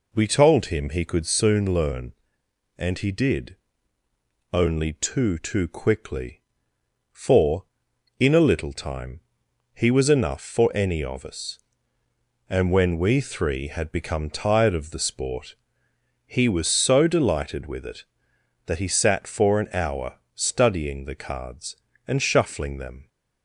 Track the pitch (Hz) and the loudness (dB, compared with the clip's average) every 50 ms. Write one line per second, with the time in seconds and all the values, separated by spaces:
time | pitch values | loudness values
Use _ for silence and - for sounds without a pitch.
0 | _ _ _ 110 110 107 - - 143 156 160 123 - - 87 73 71 71 73 87 | _ _ _ 0 0 2 6 6 8 8 8 6 2 0 -4 -4 -4 -2 -2 -2
1 | 82 - - 87 80 - - - - 107 104 104 101 95 90 85 78 71 65 64 | -2 0 -2 -2 -2 -2 -2 2 2 2 2 2 2 0 0 0 0 0 -4 -6
2 | 62 60 _ _ _ _ _ _ _ _ _ _ _ _ _ - - 90 92 - | -10 -12 _ _ _ _ _ _ _ _ _ _ _ _ _ -6 -4 -4 -4 -2
3 | - 101 95 - 131 139 95 69 60 - - _ _ _ _ _ _ _ _ _ | -4 -4 -2 0 0 0 0 -2 -4 -10 -20 _ _ _ _ _ _ _ _ _
4 | _ _ _ _ _ _ _ _ _ _ - 87 87 82 80 78 80 80 76 _ | _ _ _ _ _ _ _ _ _ _ 2 2 2 2 2 0 -2 -2 -4 _
5 | - - - 143 127 104 85 82 - - - 104 90 85 - - - 113 107 - | -8 -4 -2 0 0 0 0 -2 -6 -4 -2 -2 -2 -2 -6 -2 0 0 0 0
6 | _ - - 65 64 62 62 _ _ _ _ _ _ _ _ _ _ _ _ _ | _ -10 -10 -8 -8 -10 -14 _ _ _ _ _ _ _ _ _ _ _ _ _
7 | _ _ _ - - - 139 107 80 73 78 90 - _ _ _ _ _ _ _ | _ _ _ -12 2 4 6 6 6 4 0 -4 -8 _ _ _ _ _ _ _
8 | _ _ _ _ 131 135 151 170 165 123 87 - - 73 69 - - 73 67 65 | _ _ _ _ 2 4 6 6 6 4 4 2 0 -10 -10 -10 -10 -8 -8 -8
9 | 64 64 65 85 _ _ _ _ _ _ _ _ _ _ _ - 117 117 123 135 | -10 -12 -14 -16 _ _ _ _ _ _ _ _ _ _ _ 0 0 2 4 4
10 | 135 143 151 135 104 73 67 - - - - - 117 - - 104 98 95 87 78 | 4 4 4 4 2 -2 -4 -6 -10 -8 2 2 2 2 2 0 0 0 0 -2
11 | 71 64 65 64 - - - - - - - _ _ _ _ _ _ _ _ _ | -4 -6 -8 -10 -12 -14 -14 -12 -14 -14 -14 _ _ _ _ _ _ _ _ _
12 | _ _ _ _ _ _ _ _ _ _ 95 92 92 90 90 95 92 90 85 82 | _ _ _ _ _ _ _ _ _ _ 0 0 2 4 4 4 4 4 2 0
13 | 87 101 127 143 131 - - - 87 76 67 65 69 71 - 85 80 80 - 82 | 2 2 2 2 0 -4 -4 -2 -2 -2 -2 -4 -6 -8 -6 -6 -8 -4 -6 -8
14 | - - 87 78 76 76 - - - 107 107 110 113 110 90 80 73 78 - 76 | -4 -4 -4 -4 -4 -6 -8 -4 -2 0 2 4 4 2 2 0 -6 -8 -8 -6
15 | - - _ - 65 65 64 62 - - - _ _ _ _ _ _ _ _ _ | -6 -6 _ -6 -6 -6 -6 -8 -10 -14 -20 _ _ _ _ _ _ _ _ _
16 | _ _ _ _ _ _ - 127 123 120 98 85 78 - - - - - 131 139 | _ _ _ _ _ _ 0 2 2 2 2 0 0 0 0 0 2 4 4 4
17 | 160 170 170 170 143 101 80 73 71 - - 71 69 73 65 65 - 62 - - | 4 4 2 2 2 2 2 0 -2 -6 -8 -10 -8 -8 -12 -10 -10 -12 -14 -16
18 | - _ _ _ _ _ _ _ _ _ _ _ _ - 82 80 101 87 - - | -20 _ _ _ _ _ _ _ _ _ _ _ _ -6 -4 -4 -2 -2 -2 2
19 | - 110 98 - - - - - 107 101 104 104 104 - - 92 85 76 69 67 | 2 2 0 0 -6 -12 0 2 2 4 4 2 -2 -2 -4 -4 -2 -2 -4 -6
20 | 64 64 - _ _ _ _ - - - - - 123 117 95 85 73 71 69 69 | -8 -10 -12 _ _ _ _ -6 -6 -4 2 2 2 2 2 0 -4 -4 -6 -8
21 | 67 71 67 _ - - 71 64 62 64 62 71 - - - _ _ _ _ _ | -10 -10 -12 _ -10 -10 -10 -8 -8 -12 -14 -14 -16 -16 -16 _ _ _ _ _
22 | _ - 127 135 - - - 139 117 - - - 76 71 69 67 65 64 62 67 | _ -4 -4 -2 -2 2 2 2 0 0 -6 -6 -6 -6 -6 -8 -10 -12 -14 -18
23 | 67 _ _ _ _ _ _ _ | -20 _ _ _ _ _ _ _